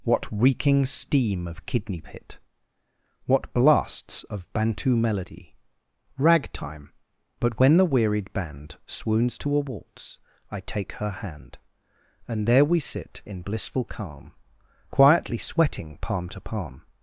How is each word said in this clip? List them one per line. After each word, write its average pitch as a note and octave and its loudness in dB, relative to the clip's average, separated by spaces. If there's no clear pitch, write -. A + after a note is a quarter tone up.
What A#2 0
reeking C3+ 2
steam G#2 0
of E2 -10
kidney F#2+ -2
pit - -16
What - 0
blasts - 2
of - -10
Bantu A2+ 0
melody? G#2+ -2
Ragtime... D3 0
but A#2+ 0
when C#3 8
the F#3 6
wearied A2 0
band D2+ -6
Swoons A2+ 0
to C#3+ -2
a D3 2
waltz, - -10
I G#2 -6
take - -4
her G#2 -4
hand D#2 -10
And G#2+ -2
there B2+ 6
we E3 0
sit - -6
in F2+ -8
blissful A2 -4
calm, D2+ -8
Quietly C#3 4
sweating F2 -2
palm F2+ -2
to - -10
palm. D2+ -8